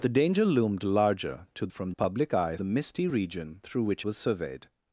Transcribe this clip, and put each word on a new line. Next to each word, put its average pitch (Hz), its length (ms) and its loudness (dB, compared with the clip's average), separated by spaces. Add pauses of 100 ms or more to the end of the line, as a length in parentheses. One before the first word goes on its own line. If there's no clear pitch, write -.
The 123 80 2
danger 170 360 4
loomed 113 380 2
larger 98 680 2
to - 140 -6
from 92 260 -6
public 98 420 0
eye 85 240 0
the 95 60 -4
misty 139 440 -2
region 92 580 -4
through 123 200 -4
which 104 200 -2
was 104 120 -4
surveyed. 85 520 -4 (240)